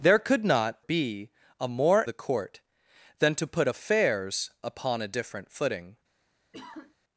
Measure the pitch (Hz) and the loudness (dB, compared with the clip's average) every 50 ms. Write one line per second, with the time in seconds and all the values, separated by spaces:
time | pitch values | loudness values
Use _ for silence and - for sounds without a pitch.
0 | 135 170 202 214 - - 262 247 214 196 143 117 110 113 113 _ _ - 160 170 | 8 6 6 6 4 2 0 2 4 2 4 4 2 0 -4 _ _ -2 -2 0
1 | 147 117 104 101 104 - _ _ _ _ _ _ 131 123 120 123 139 165 190 214 | 0 -2 -4 -6 -10 -14 _ _ _ _ _ _ -6 -6 -2 2 4 4 4 4
2 | - 117 110 - - - 135 110 92 - - - _ _ _ _ _ _ _ - | 2 -2 -8 -8 -4 -2 -2 -2 -4 -6 -14 -20 _ _ _ _ _ _ _ -20
3 | - - _ _ 156 151 156 - 165 143 - 170 147 127 117 - - - 208 220 | -20 -20 _ _ 2 2 2 0 -6 -4 -2 0 0 0 0 -4 -2 0 2 4
4 | 202 143 110 98 95 98 - - - - _ _ - 117 _ - - 131 120 113 | 4 2 2 0 -4 -6 -6 -6 -8 -8 _ _ -10 -10 _ -4 -4 -2 -2 -2
5 | 110 101 98 123 113 - - 104 92 _ - - 147 131 110 87 87 90 110 _ | -4 -4 -4 -6 -6 -6 -10 -12 -14 _ -6 -4 -2 -2 -2 -4 -8 -14 -20 _
6 | _ _ _ _ _ _ _ _ _ _ - - - - - 302 - _ _ _ | _ _ _ _ _ _ _ _ _ _ -20 -18 -18 -16 -18 -18 -20 _ _ _
7 | _ _ _ | _ _ _